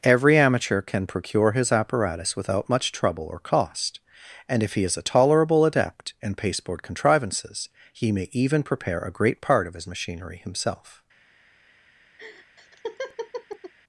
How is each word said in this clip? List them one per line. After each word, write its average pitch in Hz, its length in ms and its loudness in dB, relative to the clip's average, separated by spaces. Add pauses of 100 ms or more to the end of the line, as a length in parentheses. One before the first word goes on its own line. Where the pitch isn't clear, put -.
Every 127 320 6
amateur 127 460 4
can 95 240 -4
procure 104 460 0
his 123 200 0
apparatus 104 640 0
without 98 340 -4
much 123 220 0
trouble 80 340 -2
or 85 120 -10
cost, - 640 -2 (500)
and 117 140 2
if 101 100 -4
he 104 100 0
is 90 140 -2
a - 60 -10
tolerable 156 600 4
adept 139 600 -2
in 101 100 -4
pasteboard 90 480 -4
contrivances, - 880 -2 (240)
he 113 180 -2
may 95 200 -2
even 135 320 0
prepare 92 380 -4
a 87 100 -6
great - 300 0
part 107 260 2
of 85 80 -12
his 85 100 -14
machinery 87 520 -10
himself. - 680 -8 (2750)